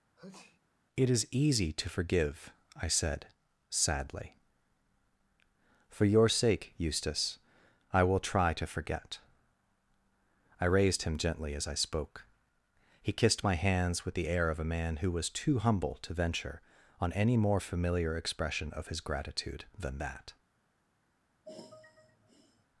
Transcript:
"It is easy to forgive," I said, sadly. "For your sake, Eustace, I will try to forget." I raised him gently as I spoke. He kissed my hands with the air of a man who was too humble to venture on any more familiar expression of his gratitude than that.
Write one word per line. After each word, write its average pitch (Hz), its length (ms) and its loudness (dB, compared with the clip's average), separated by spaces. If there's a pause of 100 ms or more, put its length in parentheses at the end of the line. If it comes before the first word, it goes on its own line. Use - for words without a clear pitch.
(960)
"It 131 140 4
is 113 200 2
easy 120 440 2
to - 140 -6
forgive," 85 640 0 (240)
I 85 120 -6
said, 76 380 -2 (440)
sadly. - 680 -4 (1500)
"For - 160 0
your 110 240 8
sake, - 480 2
Eustace, - 600 -4 (540)
I 92 100 6
will 92 180 4
try 87 340 2
to - 120 -4
forget." - 540 -8 (1400)
I 90 60 2
raised 95 360 6
him 80 160 -2
gently 78 360 -2
as 73 120 -4
I 73 80 -6
spoke. - 520 -4 (760)
He 107 100 -2
kissed - 300 2
my 101 120 2
hands 90 500 2
with 90 100 -6
the 82 140 -2
air 85 220 2
of 80 100 -4
a 80 100 -2
man 82 280 -2
who 90 120 0
was 85 200 -4
too 139 300 0
humble 95 360 0
to - 180 -12
venture 82 460 -4 (400)
on 87 140 -2
any 113 240 2
more 101 220 2
familiar 87 560 -2
expression 78 560 -6
of - 160 -10
his 80 120 -6
gratitude - 640 -8 (140)
than 67 200 -6
that. - 360 -10 (2500)